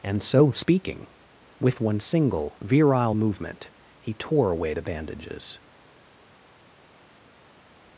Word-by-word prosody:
And 100 0 -4
so 140 +7 +5
speaking, 170 +9 0 0.5
with 125 -1 -1
one 105 -1 -2
single, 130 - +2
virile 130 -5 +2
movement 110 -2 -5 0.3
he 110 - -9
tore 145 +4 -1
away 80 -2 -4
the - - -6
bandages. 75 -1 -6
115 Hz, 100 wpm, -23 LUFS, 105-140 Hz, 0.5 s, so